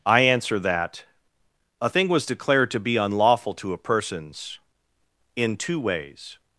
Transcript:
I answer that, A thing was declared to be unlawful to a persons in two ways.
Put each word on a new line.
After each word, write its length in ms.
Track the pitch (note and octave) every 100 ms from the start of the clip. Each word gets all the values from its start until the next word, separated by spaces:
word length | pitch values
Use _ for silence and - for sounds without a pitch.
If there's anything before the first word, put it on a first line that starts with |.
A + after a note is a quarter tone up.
I 160 | G2+ A#2
answer 380 | C3 B2+ - G#2+
that, 460 | F#2 F2 E2+ - - _ _ _ _ _ _ _
A 100 | A#2+
thing 200 | F3+ F#3+
was 180 | E3+ -
declared 460 | B2 - C3+ B2
to 80 | A#2
be 180 | G#2 A2+
unlawful 560 | G2+ G2+ G#2+ A#2+ G#2+ F#2
to 180 | G2
a 40 | F2
persons 840 | - A2 - F2+ D2+ - - - _ _ _ _ _ _ _ -
in 200 | A2+ G#2
two 240 | - E3+
ways. 600 | A2 F2 C#2+ - - - _